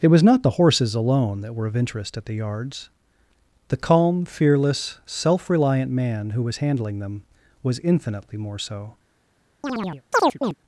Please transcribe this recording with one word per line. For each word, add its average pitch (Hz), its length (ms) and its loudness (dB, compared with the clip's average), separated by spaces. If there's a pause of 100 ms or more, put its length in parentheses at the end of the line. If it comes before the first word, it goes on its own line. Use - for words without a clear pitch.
It 160 80 6
was 160 140 8
not 254 180 6
the - 160 2
horses 135 380 4
alone 113 460 0
that 110 120 -12
were 113 140 -4
of 107 100 -4
interest 117 400 -4
at 107 80 -12
the 110 80 -10
yards; 110 560 -8 (760)
the 127 100 -2
calm, 170 480 2
fearless, 143 800 0
self - 420 -2
reliant 135 440 0
man 117 400 -2
who 117 100 -2
was 117 160 -4
handling 120 400 -2
them 101 240 -8 (420)
was 127 160 -2
infinitely 117 580 -2
more 104 220 -10
so. 104 360 -12 (1700)